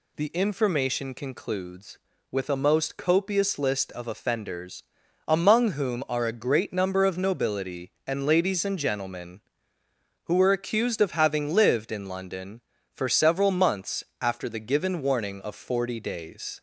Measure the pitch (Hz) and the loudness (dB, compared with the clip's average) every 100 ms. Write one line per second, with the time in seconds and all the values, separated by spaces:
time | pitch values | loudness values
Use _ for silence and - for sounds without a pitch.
0 | _ - 151 175 202 196 208 156 131 - | _ -6 -4 0 0 2 2 2 0 -2
1 | 135 123 135 123 - 104 90 92 - - | -6 -6 -8 -8 -4 -4 -4 -10 -16 -20
2 | _ _ _ 131 135 135 143 156 - - | _ _ _ -4 -2 2 4 4 0 -4
3 | - 185 196 202 196 - 139 135 - 120 | 2 2 4 0 0 0 0 0 -4 -6
4 | 117 107 - 117 98 87 90 - _ _ | -8 -4 -2 -2 -4 -8 -8 -16 _ _
5 | _ _ - 160 175 233 233 143 131 123 | _ _ 0 4 6 6 4 0 -2 -2
6 | - 120 117 117 120 151 208 180 190 190 | -2 -2 -2 -2 0 0 0 -2 0 2
7 | 196 170 190 160 117 101 92 87 87 _ | 0 0 -2 0 -2 -2 -4 -8 -12 _
8 | - 139 139 160 175 180 196 196 139 104 | -6 -2 2 2 2 -2 -2 -2 -2 -2
9 | 95 92 87 92 _ _ _ _ _ _ | -6 -8 -12 -16 _ _ _ _ _ _
10 | _ _ - 180 190 196 - 214 240 214 | _ _ -2 4 4 4 0 0 0 0
11 | 202 160 156 151 147 185 196 117 104 107 | 0 4 2 2 0 4 4 4 -2 -6
12 | 98 92 92 92 95 113 _ _ _ - | -4 -6 -6 -8 -8 -14 _ _ _ -4
13 | 127 - 156 170 202 185 180 101 - - | -2 2 2 4 2 4 2 2 -6 -10
14 | - _ 120 - 120 110 110 143 185 175 | -12 _ -2 -2 -6 -6 -2 0 0 -2
15 | 135 127 104 98 104 - - 123 120 117 | 0 0 -2 -6 -8 -10 -4 -2 -2 -4
16 | 104 90 82 85 - - | -4 -6 -8 -12 -12 -12